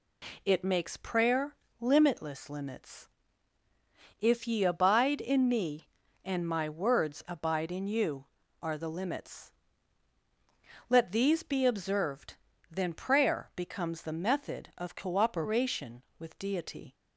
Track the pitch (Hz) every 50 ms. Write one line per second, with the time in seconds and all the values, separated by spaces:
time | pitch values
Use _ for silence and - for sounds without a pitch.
0 | _ _ _ _ - - - - _ 196 190 - - 190 190 180 165 - - -
1 | - - - 226 226 240 247 262 277 294 - _ _ _ _ _ 233 240 269 302
2 | 302 294 - - - 151 139 - - - 147 147 143 139 131 - - - - -
3 | - _ _ _ _ _ _ _ _ _ _ _ _ _ _ _ _ _ _ _
4 | - - _ _ 208 233 240 233 - 233 226 214 196 180 170 160 185 190 208 233
5 | 254 285 294 269 - - 277 269 254 247 247 226 190 156 147 160 - _ _ _
6 | _ _ _ _ _ 190 185 175 170 170 165 160 156 156 151 160 185 226 254 208
7 | 160 151 147 - - - 180 156 - 160 160 156 160 160 175 185 196 202 214 226
8 | 214 165 143 135 139 _ _ _ _ _ _ _ - 160 156 147 165 160 160 180
9 | 190 180 147 - - - - - - - _ _ _ _ _ _ _ _ _ _
10 | _ _ _ _ _ _ _ _ _ _ _ _ _ - - - - _ 240 247
11 | - 175 180 226 247 285 320 320 - _ 285 269 262 254 233 202 175 190 196 202
12 | 180 147 139 143 - - - _ _ _ _ _ _ _ 160 180 185 175 160 -
13 | - - 262 294 285 196 131 101 - - _ - 180 _ - - 180 165 165 156
14 | - 165 156 160 180 214 269 285 - - 135 127 - - _ - 180 175 - -
15 | - 190 175 196 214 233 - 170 156 214 214 233 262 247 - - 143 117 117 123
16 | _ _ _ _ 165 160 - _ 196 196 196 180 - - - - - 127 _ _
17 | _ _ _